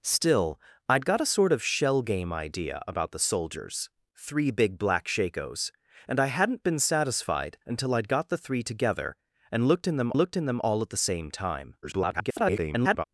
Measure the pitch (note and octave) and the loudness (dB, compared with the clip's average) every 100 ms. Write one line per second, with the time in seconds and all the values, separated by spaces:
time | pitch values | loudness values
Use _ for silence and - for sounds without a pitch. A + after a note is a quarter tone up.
0 | - - E3+ B2+ E2 D2 - _ - C3+ | 0 2 4 4 2 -2 -16 _ 2 2
1 | C3+ G#3 D#4 - F#3+ C3 - - C#3 C3+ | 4 0 2 4 4 4 2 0 2 2
2 | A#2 F#2+ F2 E2 D#2 E2+ D#2 C#2+ - F2 | 2 -2 -2 -4 -6 -4 -4 -6 -6 -4
3 | D#2+ - - G2 D#2+ D#2 G1+ - - _ | -4 -2 0 0 -2 -6 -8 -8 -10 _
4 | _ - - D3 C#3+ A2+ G#2+ F#2 G2+ F2 | _ -18 -4 0 0 4 2 2 0 2
5 | - - F#2 - C2+ B1 - _ _ - | 0 -2 0 -2 -8 -6 -8 _ _ -20
6 | - B2+ C3+ C3+ G#3 B3+ F#3 D#3 - D#3 | -4 0 0 2 0 0 0 0 2 2
7 | C#3+ - - D2 C#2+ - - A#2+ C3 A#2+ | 0 -2 -2 -2 -4 -10 -8 -4 0 0
8 | G#2 C3 E3 E3+ - B2+ A#2 A2 A#2+ F#2 | 0 -2 -2 -6 -2 -4 -4 -2 0 0
9 | C2+ - _ _ _ A2+ B2 F3+ F#3 D3 | -6 -10 _ _ _ 2 4 4 2 0
10 | A#2+ C3 F3 F#3+ D3 B2 A2+ G#2+ A2 G#2+ | 0 2 2 0 -2 0 0 0 -2 -2
11 | - F2 D#2 - F#2+ C#2+ C#2 - D2 F#2+ | -2 -2 -4 -6 -4 -4 -8 -16 -6 -2
12 | F#2 - G#2+ - G3+ F#2 D#2+ A#2 C3 G#3+ | 0 -2 -4 0 0 0 0 2 2 0
13 | - | -2